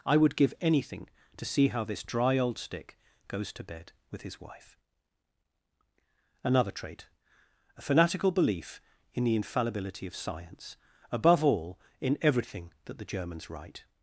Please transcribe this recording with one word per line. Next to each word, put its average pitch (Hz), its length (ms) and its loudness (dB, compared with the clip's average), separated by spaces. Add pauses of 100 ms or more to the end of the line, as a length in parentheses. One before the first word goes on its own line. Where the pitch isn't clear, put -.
I 143 120 4
would 151 180 6
give - 260 4
anything 147 480 0 (280)
to - 80 -8
see 139 240 4
how 110 140 -2
this 104 200 -6
dry 123 340 2
old 123 200 0
stick - 400 -12 (300)
goes 101 260 -6
to - 100 -12
bed 82 280 -12 (200)
with 98 100 -10
his - 200 -12
wife. - 360 -18 (1700)
Another 127 280 4
trait: - 360 -12 (680)
a - 40 -18
fanatical 170 500 2
belief 127 500 0 (320)
in 123 100 -2
the 117 120 4
infallibility 104 720 -4
of 87 80 -12
science, - 600 -10 (340)
above 147 320 4
all 95 360 0 (200)
in 139 220 0
everything 117 500 0 (140)
that 127 120 -12
the 113 80 -8
Germans 87 440 -6
write. 78 340 -12 (200)